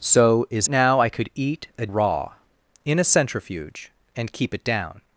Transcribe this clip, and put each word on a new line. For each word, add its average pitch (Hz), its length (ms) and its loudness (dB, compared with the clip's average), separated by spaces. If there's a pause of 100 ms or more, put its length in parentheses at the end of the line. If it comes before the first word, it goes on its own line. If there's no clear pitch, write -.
So 117 460 6
is 110 200 -2
now 131 300 2
I 117 100 2
could 110 280 -6
eat 139 320 -6 (100)
a 117 80 -6
raw, 98 460 -2 (540)
in 147 120 0
a 180 60 0
centrifuge, 104 880 -2 (240)
and 117 180 -8
keep - 220 -4
it - 80 -10
down. 101 400 -6 (140)